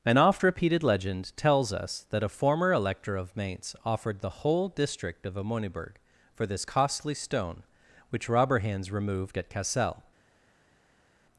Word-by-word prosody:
An 115 +2 +6
oft 195 +7 +7
repeated 170 -2 +4
legend 95 -5 0
tells 135 -8 +4
us - - -5
that 105 0 0
a 105 - 0
former 155 - +3
Elector 100 - 0
of 90 0 -8
Mainz 95 -4 -6
offered 110 -2 -3
the 95 -3 -6
whole 175 +6 +1
district 145 - -4
of 100 - -6
Amöneberg 100 -1 -5 0.4
for 110 - -1
this 100 -3 -3
costly 140 +2 +1
stone, 120 - -4 0.5
which - - -4
robber 125 +2 +5
hands 95 -2 -4
removed 100 -2 -3
at - - -5
Cassel. - - -1
110 Hz, 150 wpm, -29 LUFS, 95-140 Hz, 0.5 s, oft